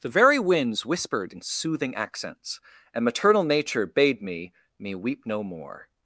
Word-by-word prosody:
The - - -7
very 275 +3 +7
winds 155 - +1
whispered - - -3
in - - -18
soothing 155 -4 -3
accents, - - -8 0.3
and 115 - -3
maternal 200 - +4
Nature 150 -2 0
bade 140 -3 +3
me 90 -2 -9 0.3
me 100 -1 -8
weep 125 +9 -6
no 105 -1 -4
more. 85 -5 -13
135 Hz, 160 wpm, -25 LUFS, 100-160 Hz, 0.3 s, very